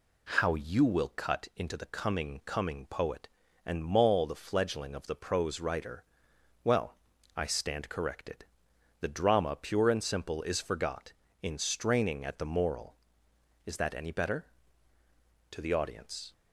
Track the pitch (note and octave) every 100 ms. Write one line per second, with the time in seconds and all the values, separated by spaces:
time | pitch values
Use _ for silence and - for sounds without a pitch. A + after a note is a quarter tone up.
0 | _ _ - - F#2+ D#2+ D2 G2+ C#3 F2
1 | C#2+ - - - - - F2 - - -
2 | A2 F#2+ D2 C#2+ - - F#2 C#2+ C2 -
3 | E2 C2+ - _ _ _ - E2+ D#2+ G#2
4 | A#2 G2 D#2 D2+ - F#2+ F#2+ D2+ C#2 C#2
5 | - - - F#2 D#2+ D#2 E2 E2 - -
6 | _ _ _ _ _ _ A#2 A#2 A1+ -
7 | _ _ _ - D#2 - - D2 D2 -
8 | D#2+ - - - - _ _ _ _ _
9 | D#2+ D2 G2 G#2+ D#2 D2 - G#2 A2+ A2+
10 | - G2 E2+ D#2+ D#2+ F2+ - F2+ D#2 B1+
11 | - _ _ _ E2+ D2+ - - A2 A#2+
12 | G2+ D2 C2+ - D#2 E2+ F2 B1+ A1 _
13 | _ _ _ _ _ _ - - D#2 C2+
14 | D#2+ D#2+ F2 C3+ - _ _ _ _ _
15 | _ _ _ _ _ - D#2+ E2 C#2+ A1
16 | - - - _ _